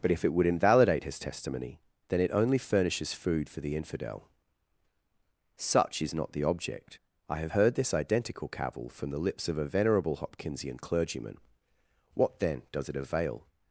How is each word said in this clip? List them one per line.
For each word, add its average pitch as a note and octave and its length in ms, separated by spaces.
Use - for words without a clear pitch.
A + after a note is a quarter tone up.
But F#2 100
if E2+ 140
it D2+ 80
would E2+ 140
invalidate F#2+ 580
his - 160
testimony, C2 600
then F2+ 120
it F#2 120
only B2 260
furnishes F2+ 540
food D#2+ 360
for - 120
the D2 140
infidel. A#1 540
Such - 440
is D2+ 140
not D#2 180
the D2 100
object; - 560
I D2+ 100
have D#2+ 140
heard G#2+ 240
this B2+ 200
identical F2 520
cavil B1 420
from C#2+ 220
the C#2+ 80
lips F2 300
of D#2 100
a D2+ 60
venerable F#2 520
Hopkinsian C#2 640
clergyman. C2 600
What - 240
then D2+ 320
does C#2+ 180
it C#2 80
avail C#2 500